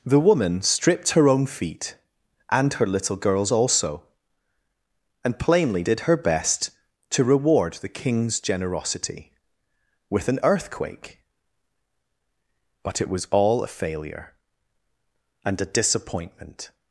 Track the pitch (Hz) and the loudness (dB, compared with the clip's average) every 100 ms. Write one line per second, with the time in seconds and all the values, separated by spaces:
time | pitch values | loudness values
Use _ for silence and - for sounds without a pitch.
0 | 127 143 175 185 92 90 - - - 175 | 4 4 6 4 2 0 -2 2 2 2
1 | - 170 143 135 135 - 82 80 - - | 2 4 6 4 0 -4 -8 -6 -12 -12
2 | _ _ _ _ - 120 139 - 101 95 | _ _ _ _ -2 0 0 0 0 0
3 | - 98 104 98 101 113 127 - 80 76 | -2 -2 0 0 2 0 2 0 -2 -8
4 | _ _ _ _ _ _ _ _ _ _ | _ _ _ _ _ _ _ _ _ _
5 | _ _ 123 113 - 175 151 92 92 113 | _ _ -6 -2 2 2 2 0 0 0
6 | - 165 90 78 - - - _ _ _ | 2 2 2 0 -2 -4 -6 _ _ _
7 | _ - 123 139 147 147 85 - - - | _ 0 4 4 4 2 2 -6 -14 -6
8 | 139 117 113 - - 92 92 87 - 90 | -2 0 -2 -4 -2 -2 -2 -4 -6 -6
9 | - - - _ _ _ _ _ _ _ | -8 -10 -16 _ _ _ _ _ _ _
10 | _ 101 - 131 135 190 - - 76 - | _ -2 0 0 2 0 -4 -8 -8 -10
11 | - - _ _ _ _ _ _ _ _ | -20 -20 _ _ _ _ _ _ _ _
12 | _ _ _ _ _ _ _ _ 95 - | _ _ _ _ _ _ _ _ -10 -6
13 | 101 92 - 101 101 120 - - 85 78 | -4 -4 0 2 2 0 -4 -6 -6 -6
14 | 76 - - _ _ _ _ _ _ _ | -10 -14 -18 _ _ _ _ _ _ _
15 | _ _ _ _ 101 98 98 117 107 113 | _ _ _ _ -4 -4 -2 0 0 -2
16 | - 90 85 _ - - - _ _ | -4 -8 -8 _ -20 -18 -20 _ _